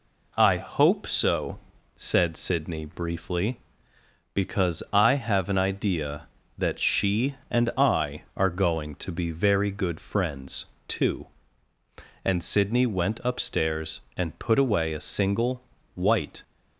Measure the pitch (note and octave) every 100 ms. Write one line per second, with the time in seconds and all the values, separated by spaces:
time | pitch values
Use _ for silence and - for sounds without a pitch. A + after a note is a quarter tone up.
0 | _ _ _ - G#2+ F2+ - - D3+ G#3+
1 | - - G2 E2 C#2+ - - _ _ _
2 | - G#2 E2+ D#2+ - E2+ E2 D#2+ D#2 -
3 | E2+ E2+ - F2 G2+ B2 _ _ _ _
4 | _ _ _ - F#2 - F#2 E2 - G2+
5 | A2 C#3 A2 G2+ F#2 G2 F#2+ G2 G#2 E2+
6 | D2 D2 - _ _ - F2 - - -
7 | G2+ G#2 C3+ C3+ _ A#2+ A#2 - C3+ F2
8 | D2 D2 - - G2 F2 F2+ E2 D2+ D2+
9 | - E2+ E2+ E2 G2+ G2 G2+ G2+ F2+ E2
10 | - G#2+ F2 C#2 C2 - - _ - -
11 | B2 C2 - _ _ _ _ _ _ -
12 | - _ - F2+ - G#2+ G2 A#2+ B2 F#2
13 | F2 A2+ B2 - - - D#2+ D#2 D#2+ -
14 | _ - E2 - - A2+ C3+ F#2 D#2+ D2+
15 | - - G2 G2+ A#2+ B2+ _ _ _ -
16 | F#2 A2 D2 - - _ _